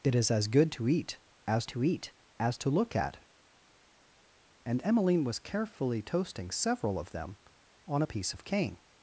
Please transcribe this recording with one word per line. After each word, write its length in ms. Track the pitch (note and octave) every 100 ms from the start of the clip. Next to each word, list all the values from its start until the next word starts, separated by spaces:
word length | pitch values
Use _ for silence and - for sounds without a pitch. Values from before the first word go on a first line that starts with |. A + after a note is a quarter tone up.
It 120 | C#3
is 160 | A#2+ A2+
as 160 | A2+ G#2
good 240 | C3 D#3+
to 140 | - A#2
eat 320 | D#3+ - - _ _ -
as 200 | A2 -
to 140 | A#2+
eat 300 | C#3+ F3 - - _ -
as 180 | A2+ -
to 120 | C#3
look 260 | D3+ A3+ G#2
at, 220 | C#2 - - _ _ _ _ _ _ _ _ _ _ _ _ _
and 160 | A#2 B2
Emmeline 420 | G3 A#3 F#3 F3
was 140 | C3 G#2+
carefully 640 | - G3+ A3 - C3 A2+
toasting 500 | G2+ F3 F#3 - F2+
several 480 | - A3+ A#3+ G#2+ F#2
of 120 | F2
them 260 | E2+ D#2+ G2 - - _ _ -
on 160 | C#3+
a 40 |
piece 280 | D#3 G#2+ F#2
of 120 | -
cane. 340 | - G3+ C3 F2 _ _